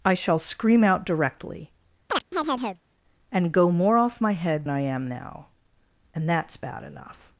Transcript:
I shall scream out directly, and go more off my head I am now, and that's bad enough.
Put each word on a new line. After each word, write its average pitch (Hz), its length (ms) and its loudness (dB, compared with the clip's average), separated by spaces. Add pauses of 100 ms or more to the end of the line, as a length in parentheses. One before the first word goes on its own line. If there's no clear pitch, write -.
I 190 120 4
shall 170 240 0
scream 226 440 2
out 190 220 2
directly, - 640 -4 (1600)
and 170 220 0
go 175 180 6
more 190 260 4
off 233 240 2
my 214 120 0
head 160 340 -2
I 139 120 -2
am 131 280 -4
now, - 380 -12 (720)
and 156 120 -2
that's 165 300 -2
bad - 260 -10
enough. - 440 -18 (120)